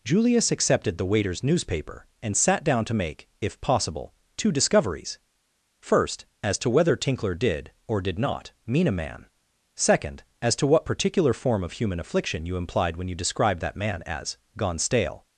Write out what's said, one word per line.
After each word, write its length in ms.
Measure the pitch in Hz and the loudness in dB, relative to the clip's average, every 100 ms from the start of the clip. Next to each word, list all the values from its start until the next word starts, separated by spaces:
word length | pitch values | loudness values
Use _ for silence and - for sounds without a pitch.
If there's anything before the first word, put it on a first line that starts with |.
Julius 480 | 110 185 233 240 - | 2 2 4 4 2
accepted 460 | 151 - 131 - 87 | 0 2 2 2 -2
the 80 | |
waiter's 380 | 95 107 98 85 | 2 2 2 -2
newspaper, 640 | 123 175 - 82 - - - _ | 0 0 0 -4 -6 -16 -20 _
and 120 | 113 | -2
sat 280 | 101 - 196 | 2 2 2
down 220 | 156 120 | 2 0
to 80 | 107 | 0
make 360 | 113 82 71 - _ | -2 -2 -6 -20 _
(if 220 | 101 - | -6 -4
possible) 520 | - 120 - 80 58 _ _ | 0 0 0 -6 -12 _ _
two 160 | - 220 | -2 0
discoveries: 680 | 139 - 208 120 76 - - _ _ _ _ _ _ | 0 4 4 2 -6 -10 -14 _ _ _ _ _ _
First, 460 | - 196 82 - - _ | 0 2 2 -4 -14 _
as 160 | 107 95 | -4 -2
to 120 | 127 | 2
whether 240 | 131 170 | 2 2
"Tinkler" 400 | 120 - 120 101 | 2 0 -2 -2
did, 360 | 87 117 76 71 _ - | 0 0 -2 -8 _ -4
or 140 | 107 | -2
did 160 | 95 87 | -2 -2
not, 340 | 127 82 - _ | -4 -4 -10 _
mean 220 | - 135 175 | -2 0 2
a 100 | 92 | 0
man. 300 | 73 - - _ _ _ _ | -4 -10 -20 _ _ _ _
Second, 480 | - - 196 - 69 _ _ | -2 2 2 2 -10 _ _
as 140 | 120 | -2
to 120 | - 139 | 2 4
what 180 | 156 | 4
particular 480 | - 113 196 202 147 | 2 -2 0 2 2
form 300 | 110 135 107 | 2 0 0
of 100 | 87 | -2
human 260 | - 113 87 | -2 -2 -2
affliction 480 | - 190 - 87 82 | -2 -4 -2 -6 -4
you 100 | 90 | -4
implied 400 | 87 110 87 85 | -2 0 0 -2
when 120 | 90 | -6
you 60 | |
described 460 | 87 - - 117 87 | -4 -4 0 0 0
that 160 | 82 | -4
man 260 | 82 107 85 | -4 -4 -4
as 340 | 80 76 - - _ | -8 -8 -8 -12 _
"gone 240 | 107 101 82 | -4 -4 -2
stale." 460 | - 123 82 - _ | 0 0 0 -6 _